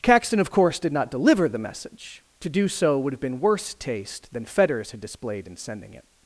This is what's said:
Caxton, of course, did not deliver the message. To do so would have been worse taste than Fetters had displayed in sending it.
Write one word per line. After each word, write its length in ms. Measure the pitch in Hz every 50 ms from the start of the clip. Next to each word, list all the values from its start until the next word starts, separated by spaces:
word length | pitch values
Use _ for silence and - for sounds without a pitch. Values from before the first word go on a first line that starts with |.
Caxton, 380 | - 240 240 240 - - 233 208
of 100 | 185 -
course, 300 | - 202 185 170 - -
did 120 | - 165
not 200 | 143 147 123 113
deliver 360 | 139 127 147 - 311 196 175
the 120 | 131 107 113
message. 640 | 110 104 - - - - - - - - - - _ _ _ _
To 100 | - 175
do 180 | 139 196 202
so 300 | 190 - - 180 156 143
would 160 | 139 131 139 131
have 60 | 123
been 200 | 139 131 127 127
worse 360 | 151 208 214 185 - - -
taste 580 | _ - 131 120 104 98 - - - - - -
than 120 | 120 113
Fetters 460 | - - - 196 156 139 113 104 -
had 80 | - 110
displayed 480 | 101 107 - - - 117 104 101 92
in 100 | 92 90
sending 360 | - - - 107 104 95 104 107
it. 120 | - _ _ _ _ _